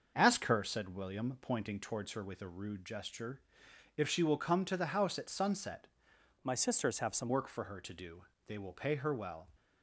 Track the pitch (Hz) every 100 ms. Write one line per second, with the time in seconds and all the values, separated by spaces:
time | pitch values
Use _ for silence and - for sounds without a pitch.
0 | _ - 214 247 - 110 92 113 95 92
1 | 95 101 120 127 - 117 104 101 - 110
2 | 98 110 98 90 95 87 104 101 90 107
3 | - - 117 135 _ - - - - -
4 | 147 - 160 143 - 180 185 185 160 190
5 | 196 - - - 196 202 - 80 - _
6 | _ - _ _ 131 127 - - 131 -
7 | 113 - 120 131 131 - 98 98 - 87
8 | 90 85 - _ - 104 95 87 135 147
9 | 147 131 95 80 92 - _ _